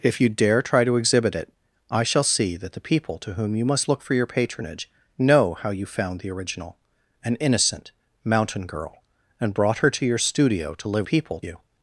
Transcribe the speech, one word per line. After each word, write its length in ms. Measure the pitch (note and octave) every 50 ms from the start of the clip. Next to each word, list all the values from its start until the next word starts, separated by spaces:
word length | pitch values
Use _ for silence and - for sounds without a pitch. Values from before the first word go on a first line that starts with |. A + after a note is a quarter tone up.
| -
If 160 | B2 - -
you 100 | C3 A#2
dare 320 | G#2+ - A2+ G#2 A2 B2 C#3
try 200 | - - B2+ A#2+
to 120 | B2 A#2+
exhibit 400 | A#2+ A#2 - - B2 A#2 G#2 F2+
it, 180 | E2+ - _ _ _ _ _ _ _ _ _
I 120 | - A2 A#2
shall 200 | - - D3 C#3
see 340 | - - - A2+ F#2 E2+
that 160 | F2 F#2 - -
the 80 | -
people 380 | - - D#3+ D#3 - - E2 -
to 140 | - A2 F#2
whom 200 | G#2 A2 G#2 G#2+
you 100 | A2 A#2
must 220 | C3 C#3+ C3+ -
look 140 | - C#3+ -
for 140 | - - C#3
your 100 | B2 B2
patronage 640 | - - C3 B2 - - - D#2 D#2+ D#2+ F2+ - _ _ _ _ _ _
know 360 | - C3 C3+ D3 D3 A2+ F2+ E2
how 160 | - - G#2+
you 160 | G2+ F#2+ G2
found 360 | - - - G2+ F#2 F#2 F2+
the 100 | - G2
original, 460 | F#2 F#2 F#2 F2+ - - E2+ E2+ - _ _ _ _ _ _ _ _ _ -
an 120 | - A#3
innocent, 560 | - D3+ C#3 B2 G#2 - - - D2+ - - _ _ _ _ _ _ _
mountain 420 | A2 A2 A2 A2 - - G#2 F#2
girl, 380 | E2+ - D#2 D#2+ D#2 - - _ _ _ _ _ _ _ _
and 140 | A#2+ G#2+ G2
brought 260 | - G#2 G#2 A2 -
her 120 | - C#3+
to 140 | - - C#3
your 120 | B2 A#2+
studio 560 | A2 - - - - D3 C3 G#2+ E2+ D#2 D2 D2
to 120 | - -
live 200 | A2 G2+ G#2+ G2
people 380 | - - D#3+ - - F2 D#2+
you. 160 | - F2 E2 - _ _ _ _